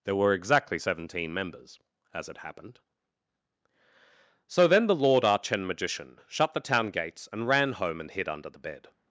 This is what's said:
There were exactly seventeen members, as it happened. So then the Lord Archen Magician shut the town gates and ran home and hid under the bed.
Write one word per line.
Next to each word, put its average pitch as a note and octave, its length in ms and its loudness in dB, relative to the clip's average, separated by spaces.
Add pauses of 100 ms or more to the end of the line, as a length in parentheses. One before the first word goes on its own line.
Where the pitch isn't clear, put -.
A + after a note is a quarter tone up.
There G2+ 120 -2
were G2+ 180 4
exactly G2 460 0
seventeen E2 560 -6
members, F2+ 440 -8 (360)
as D#2+ 160 -10
it - 80 -16
happened. F#2 420 -16 (1700)
So F3+ 180 4
then G3+ 220 4
the G3 80 4
Lord C3+ 280 4
Archen G2+ 420 2
Magician D#2+ 600 -6
shut - 280 -2
the - 60 -4
town A#2 300 0
gates E2+ 420 -8
and A2+ 180 -4
ran C#3 240 2
home F2+ 280 -4
and D#2 100 -12
hid F2+ 180 -6
under D2+ 220 -10
the - 80 -20
bed. D2+ 300 -14 (220)